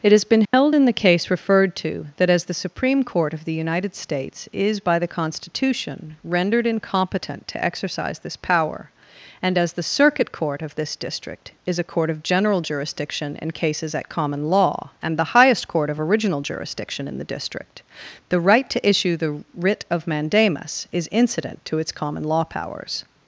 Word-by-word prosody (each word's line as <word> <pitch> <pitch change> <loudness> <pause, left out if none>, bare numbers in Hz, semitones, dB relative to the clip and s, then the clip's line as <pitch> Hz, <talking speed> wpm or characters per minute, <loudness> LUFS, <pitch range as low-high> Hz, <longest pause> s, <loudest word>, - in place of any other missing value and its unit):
It 205 - +6
has 210 -1 +8
been 225 +1 +5
held 260 +8 +5
in 290 -3 +6
the 245 - +5
case 180 -6 +4
referred 195 0 +3
to 155 -1 -5
that 180 0 +5
as 175 -1 +4
the 180 - -5
Supreme 255 - 0
Court 170 -11 -1
of 160 0 -8
the 160 - -5
United 165 +4 -3
States 140 -3 -6
is 205 +1 0
by 175 -3 +2
the 175 0 -1
Constitution 170 - -4
rendered 200 +7 +1
incompetent 190 -4 -2
to - - -4
exercise - - -4
this - - -9
power, - - 0 0.5
and 185 -1 +2
as 175 -1 +1
the 175 - -5
circuit 290 - +3
court 150 -1 -4
of 150 -2 -9
this 155 -1 -3
District - - -8 0.2
is 175 -1 -1
a 170 - -7
court 165 -1 0
of 155 -1 -6
general 190 +2 +2
jurisdiction 145 -1 -5
in 160 - -4
cases 155 -1 -3
at 155 - -4
common 145 -2 -3
law, 190 +3 +2
and 160 - -2
the 165 -1 -1
highest 250 -1 +7
court 150 -3 -1
of 150 - -5
original 185 -2 +1
jurisdiction - - -6
in - - -8
the - - -7
District, - - -8 0.5
the 180 - +2
right 210 +9 +5
to - - +1
issue 180 -3 +3
the 155 -2 -4
writ 190 +4 -1
of 170 0 -2
mandamus 155 +1 +1
is 175 -3 -2
incident 235 +3 0
to 155 - -3
its 160 +1 -2
common 150 -1 -6
law 160 +1 +1
powers. - - -7
175 Hz, 185 wpm, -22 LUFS, 155-205 Hz, 0.5 s, has